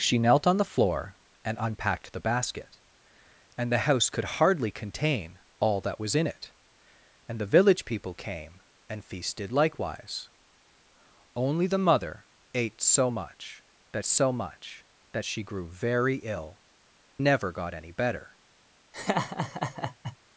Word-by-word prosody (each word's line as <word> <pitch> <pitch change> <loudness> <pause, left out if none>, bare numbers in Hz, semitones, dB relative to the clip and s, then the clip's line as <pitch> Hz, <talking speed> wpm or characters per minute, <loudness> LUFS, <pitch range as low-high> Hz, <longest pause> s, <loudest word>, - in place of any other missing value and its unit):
She 120 - +4
knelt 120 +7 +5
on 180 +1 +6
the 205 - +3
floor - - 0 0.3
and 110 - -2
unpacked 110 -1 -2
the - - -10
basket, 120 +2 -2 0.7
and 120 0 -3
the 120 -3 +3
house 140 -6 +5
could 115 -3 -4
hardly 155 - +4
contain 105 - -3 0.2
all 105 -2 +2
that - - -5
was 110 +3 -1
in 160 +2 +4
it; - - -7 0.8
and 115 - -6
the 105 -2 -5
village 190 -1 +7
people 100 -6 -6
came 85 +3 -10 0.3
and 110 -2 -9
feasted 100 +3 -6
likewise. 145 - -1 1.0
Only 145 +9 +1
the 195 0 +1
mother 175 -6 +2 0.3
ate 115 -3 -2
so 130 -3 +7
much 115 - -9 0.3
that - - -4
so 130 -2 +5
much 120 - -9 0.3
that - - -4
she 110 - -3
grew 95 -3 -8
very 120 +9 0
ill, 90 -9 -8 0.6
never 135 -10 +3
got 85 0 -7
any 80 +1 -14
better. 120 +3 -3
115 Hz, 135 wpm, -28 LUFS, 100-140 Hz, 1.0 s, village